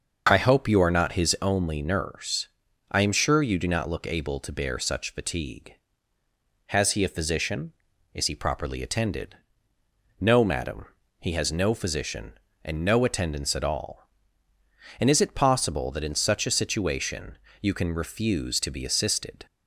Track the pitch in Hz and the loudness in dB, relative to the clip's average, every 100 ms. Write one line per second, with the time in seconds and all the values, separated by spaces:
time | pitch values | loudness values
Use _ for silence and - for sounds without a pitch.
0 | _ _ - 95 127 135 - 101 87 87 | _ _ 4 4 6 4 4 4 6 4
1 | 85 - 85 - 98 98 87 76 73 95 | 2 0 0 0 0 0 0 -2 -2 -2
2 | - - - - - _ _ _ _ 98 | -2 -10 -8 -8 -8 _ _ _ _ 2
3 | 101 101 - 151 139 92 90 85 71 85 | 2 2 4 4 4 0 2 0 0 -4
4 | - 82 73 69 - 73 67 60 - 65 | -4 -4 -2 -6 -6 -6 -4 -4 -4 -4
5 | - - - 85 69 53 - _ _ _ | -6 -8 -6 -4 -6 -10 -18 _ _ _
6 | _ _ _ _ _ _ - 98 98 107 | _ _ _ _ _ _ -2 0 2 2
7 | 92 - 78 78 - 110 165 _ _ _ | 0 0 -2 -2 -2 -4 -8 _ _ _
8 | _ - - 73 - 65 71 65 64 - | _ -6 -6 -2 -4 -2 -4 -6 -4 -2
9 | 113 - - - _ _ _ _ _ _ | -2 -4 -8 -16 _ _ _ _ _ _
10 | _ _ 95 120 107 65 60 50 - _ | _ _ 6 6 6 0 -4 -10 -14 _
11 | _ _ 95 85 73 80 101 117 92 76 | _ _ -4 -2 -2 0 0 0 -2 -4
12 | - - 53 - _ _ - 78 87 117 | -6 -8 -12 -20 _ _ -8 -2 2 2
13 | 123 - 85 73 71 67 71 69 - - | 2 0 -4 -4 -4 -2 -2 -4 -8 -16
14 | _ _ _ _ _ _ _ _ - - | _ _ _ _ _ _ _ _ -20 0
15 | 117 147 208 - 135 127 - 76 65 73 | 2 4 2 2 2 4 0 -2 -4 -4
16 | 76 73 - 104 131 - 101 113 87 67 | -4 -2 0 0 0 -2 0 0 0 -2
17 | - - - - - - 101 92 90 82 | -4 -8 -12 -18 -20 -2 -2 0 -2 -2
18 | - - 110 85 64 - - 67 64 - | -6 -2 0 0 -2 -4 -4 -6 -2 0
19 | - - - - - _ | 0 -2 -6 -14 -20 _